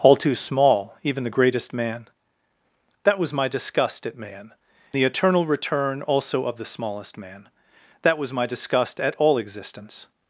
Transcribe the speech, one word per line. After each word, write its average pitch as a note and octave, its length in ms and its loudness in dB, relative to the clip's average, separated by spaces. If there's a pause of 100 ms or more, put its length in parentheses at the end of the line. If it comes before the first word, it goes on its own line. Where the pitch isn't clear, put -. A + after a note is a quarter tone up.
All C#3 140 10
too C3+ 180 0
small, B2 680 2
even C3+ 200 -2
the A#2+ 60 -4
greatest B2 440 2
man! A#2 340 -6 (960)
that G3+ 160 2
was D3 140 -2
my C#3 140 0
disgust B2 600 -2
at A#2 100 -10
man! G#2 320 -14 (480)
The C3+ 60 4
eternal F3 440 4
return C#3 560 -2
also C3+ 440 0
of A#2 120 -6
the A2+ 60 -10
smallest G#2 540 -8
man! G2 280 -16 (560)
that E3 140 4
was C3+ 160 -6
my B2 140 0
disgust B2 540 -2
at C#3 160 -2
all D3+ 200 4
existence! G#2 680 -10 (220)